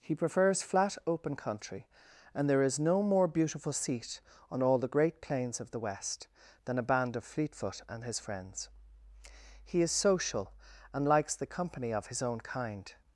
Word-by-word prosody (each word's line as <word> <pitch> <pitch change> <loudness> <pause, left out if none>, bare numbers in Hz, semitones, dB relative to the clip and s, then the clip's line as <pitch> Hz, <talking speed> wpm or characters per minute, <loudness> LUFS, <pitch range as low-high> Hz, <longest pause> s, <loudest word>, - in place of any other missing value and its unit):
He 160 - -2
prefers 185 +4 +4
flat 195 +1 +2
open 160 -3 -1
country, 105 -5 -8 0.5
and 145 0 +1
there 135 -1 +6
is 135 +1 +2
no 175 +6 +4
more 195 -3 +5
beautiful 155 -2 0
seat 130 -4 -3 0.3
on 130 - -1
all 130 0 +6
the 130 - -1
great 155 +4 +2
plains 125 -4 -3
of - - -11
the - - -5
West - - -5 0.4
than 125 0 -1
a - - 0
band 125 0 +2
of 120 - -4
Fleetfoot 150 -10 -5
and 115 0 -10
his 115 -3 -3
friends. 95 -2 -8 0.9
He 175 - +1
is 170 -1 +3
social 190 -2 +3 0.4
and 140 +1 0
likes 150 0 +5
the 135 - -5
company 140 -9 -5
of 105 - -3
his 125 +2 -4
own 120 -3 -2
kind. 110 -8 -7
140 Hz, 180 wpm, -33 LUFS, 120-165 Hz, 0.9 s, there